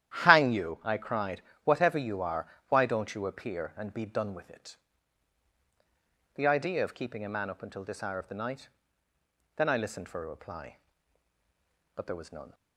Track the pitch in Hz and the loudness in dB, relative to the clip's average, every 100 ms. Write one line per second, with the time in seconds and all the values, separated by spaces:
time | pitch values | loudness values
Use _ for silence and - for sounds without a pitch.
0 | _ - 175 160 135 110 82 80 113 107 | _ 4 8 10 8 2 0 -4 -2 -4
1 | - 113 98 90 - _ - 147 175 156 | -2 -2 -2 -6 -12 _ 2 4 4 2
2 | 120 98 87 80 - - _ 135 127 113 | -4 -2 -2 -2 -6 -18 _ 4 4 2
3 | 104 110 95 - - 82 78 - 104 117 | -2 -4 -6 -4 -6 -6 -6 -8 -8 -6
4 | 107 113 104 90 - - - - _ _ | -4 -4 -4 -8 -14 -20 -20 -20 _ _
5 | _ _ _ _ _ _ _ _ _ _ | _ _ _ _ _ _ _ _ _ _
6 | _ _ _ - 143 147 165 170 101 - | _ _ _ 0 2 2 2 -2 -2 -4
7 | 123 113 104 104 98 92 104 101 98 101 | -8 -6 -4 -4 -4 -6 -10 -8 -8 -6
8 | 104 95 - 101 120 135 - _ _ _ | -6 -6 -6 -6 -6 -8 -16 _ _ _
9 | _ _ _ _ _ - 156 127 107 - | _ _ _ _ _ -2 2 2 -2 -6
10 | 87 90 80 76 - 85 67 - _ _ | -10 -8 -8 -10 -10 -12 -12 -18 _ _
11 | _ _ _ _ _ _ _ _ _ - | _ _ _ _ _ _ _ _ _ -12
12 | 104 90 78 80 65 - _ | -8 -8 -8 -14 -14 -20 _